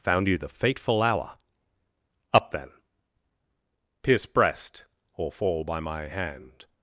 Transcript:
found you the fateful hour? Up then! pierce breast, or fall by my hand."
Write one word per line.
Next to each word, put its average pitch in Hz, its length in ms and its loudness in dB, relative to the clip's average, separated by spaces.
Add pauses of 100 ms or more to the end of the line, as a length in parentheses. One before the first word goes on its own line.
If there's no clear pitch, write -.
found 92 240 2
you 92 100 2
the 76 120 -8
fateful 120 520 -2
hour? 110 360 -2 (960)
Up - 180 6
then! 69 180 -8 (1300)
pierce 127 240 2
breast, - 580 0 (300)
or 80 160 -4
fall 82 340 -2
by 80 160 -4
my 78 260 -8
hand." 76 580 -10 (180)